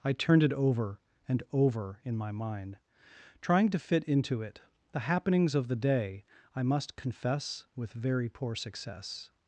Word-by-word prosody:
I 135 - +2
turned 160 +4 +6
it 145 -2 +5
over 120 -7 +1 0.3
and 125 -2 0
over 115 -8 +2
in 120 -4 -4
my 105 -1 -4
mind, 105 -2 -7 0.6
trying 185 +5 +5
to 190 -2 0
fit 165 +2 +1
into 140 -4 +1
it 110 -2 -10 0.3
the - - -3
happenings 180 -1 +3
of 135 -4 +2
the 130 - -1
day 110 -6 0 0.3
I 130 - -2
must 140 +2 0
confess 130 +2 -4
with 120 -4 -7
very 125 +1 -1
poor 115 0 -6
success. 110 -3 -8
130 Hz, 165 wpm, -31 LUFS, 110-145 Hz, 0.6 s, turned